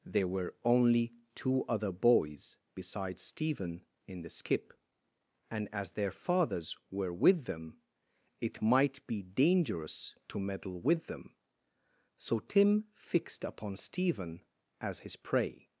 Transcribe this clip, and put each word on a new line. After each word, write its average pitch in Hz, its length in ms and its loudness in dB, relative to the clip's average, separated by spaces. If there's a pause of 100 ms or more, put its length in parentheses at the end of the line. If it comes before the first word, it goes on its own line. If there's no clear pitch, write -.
There 95 220 2
were 92 360 -2
only 120 500 4 (220)
two 131 340 0
other 104 220 0
boys 90 640 2 (180)
besides 95 460 -6
Stephen 95 640 -4 (240)
in 92 140 -8
the 82 80 -8
skip, - 440 -2 (760)
and 107 220 -4
as 101 200 -6
their 101 200 -2
fathers 117 640 -2 (120)
were 95 240 -2
with 139 320 4
them 82 320 -8 (640)
it 113 220 -4
might 131 440 2
be 107 160 -4
dangerous 110 920 0 (140)
to 107 100 -6
meddle 98 420 -4
with 160 260 0
them; - 280 -10 (840)
so - 220 -2
Tim 202 540 4
fixed - 500 -4
upon 101 340 -6
Stephen 101 680 -2 (360)
as 101 220 -4
his - 140 -8
prey. - 540 -2 (120)